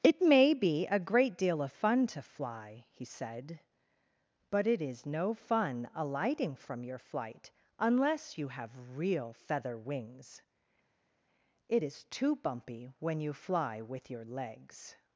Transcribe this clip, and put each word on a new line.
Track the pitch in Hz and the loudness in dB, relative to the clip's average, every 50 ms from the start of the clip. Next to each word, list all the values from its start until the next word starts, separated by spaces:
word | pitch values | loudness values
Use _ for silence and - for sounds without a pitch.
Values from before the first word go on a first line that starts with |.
| - | 8
"It | 330 320 - | 6 6 8
may | 359 330 285 262 269 294 311 | 6 8 10 10 8 8 6
be | 262 220 175 151 151 185 | 4 2 2 2 2 0
a | - 196 202 | 0 0 0
great | 175 170 202 240 269 254 180 | 0 2 4 4 4 4 0
deal | - 190 180 170 151 | 0 0 2 2 2
of | 143 135 | -2 -4
fun | - - - 208 233 262 262 | -2 0 2 2 4 4 2
to | 226 - 151 - | 0 -2 -8 -12
fly," | - - - 143 120 117 113 107 107 110 123 117 _ | -12 -10 -8 -8 -6 -6 -10 -12 -14 -16 -18 -20 _
he | _ - 127 | _ -14 -14
said, | - - - 131 113 117 120 135 151 170 156 _ _ _ _ _ _ _ _ _ _ _ _ _ _ _ _ _ _ | -14 -8 -8 -8 -8 -8 -10 -10 -12 -14 -16 _ _ _ _ _ _ _ _ _ _ _ _ _ _ _ _ _ _
"but | - 202 202 | 0 2 4
it | 220 240 190 | 4 2 2
is | 156 135 123 120 - | 0 -4 -4 -6 -6
no | 143 147 156 180 208 226 | -4 -2 0 0 0 -2
fun | - - - 226 226 202 147 127 120 120 - - | -4 -2 0 2 2 2 0 -2 -4 -6 -6 -4
alighting | 160 156 143 135 139 165 240 302 302 262 165 135 | -4 -4 -2 -2 0 0 0 0 0 -2 -4 -4
from | - - - 131 120 123 | -8 -8 -8 -8 -8 -6
your | 123 127 | -8 -10
flight | 123 - _ - 139 117 110 - - - - _ _ _ _ _ | -12 -12 _ -6 -6 -6 -6 -10 -16 -20 -20 _ _ _ _ _
unless | - 220 233 247 254 269 294 320 302 - - - | 0 2 4 4 4 4 2 0 -2 -4 -12 -6
you | - 143 | -6 -6
have | 131 123 131 117 113 120 127 123 123 127 | -6 -6 -8 -10 -10 -12 -16 -16 -12 -6
real | 139 165 196 185 147 120 117 | -4 0 0 0 0 -2 -6
feather | 117 - _ - 156 143 113 127 120 | -10 -16 _ -2 -2 -2 -2 -4 -8
wings. | 113 110 131 143 135 113 113 127 131 127 - - - _ _ _ _ _ _ _ _ _ _ _ _ _ _ _ _ _ _ _ _ _ _ _ _ _ _ | -6 -6 -6 -4 -4 -6 -8 -14 -18 -20 -20 -20 -20 _ _ _ _ _ _ _ _ _ _ _ _ _ _ _ _ _ _ _ _ _ _ _ _ _ _
It | 220 233 160 | 0 0 0
is | 139 - - - | -2 -6 -12 -16
too | _ - - 254 285 302 | _ -6 -2 0 0 0
bumpy | - - 151 123 120 - - 120 113 123 131 131 _ | 0 -2 -6 -6 -4 -8 -10 -12 -12 -12 -16 -12 _
when | 156 165 160 156 | -4 -2 -2 -2
you | 151 151 143 | -2 -4 -6
fly | - - - 185 170 151 120 110 110 | -6 -4 -2 0 0 0 -2 -4 -8
with | 113 110 131 127 _ - | -8 -8 -10 -10 _ -10
your | 127 117 113 | -10 -10 -10
legs." | 113 123 135 131 113 113 123 135 135 - - - - - _ _ _ _ | -8 -6 -6 -6 -8 -10 -14 -20 -20 -20 -20 -20 -20 -20 _ _ _ _